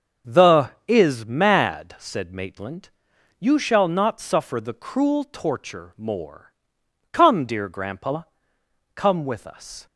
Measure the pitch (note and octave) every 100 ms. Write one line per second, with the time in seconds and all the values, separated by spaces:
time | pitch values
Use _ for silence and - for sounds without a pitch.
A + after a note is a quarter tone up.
0 | _ _ A#2+ C3 F3+ D#3+ A#2+ _ - A#3
1 | E3+ B2 A2 C3 G3+ F#3 A2+ D#2 E2+ -
2 | - - F2 F#2 F#2+ - G#2 E3+ - _
3 | _ _ _ _ G#3 D4 - G#3+ F3+ F3
4 | G#3+ - - E3+ - A#2+ A2+ - - C4
5 | C#4+ D4 C#4 - E3+ B2 - F#2+ F2 -
6 | A2 G2 D2+ D2 _ _ _ _ _ _
7 | _ - E4 G3+ A#2+ A2+ G2+ G2 F#2+ G2
8 | C3+ D3+ - _ _ _ _ _ _ -
9 | G3+ F3 C#3 A2 - - - - -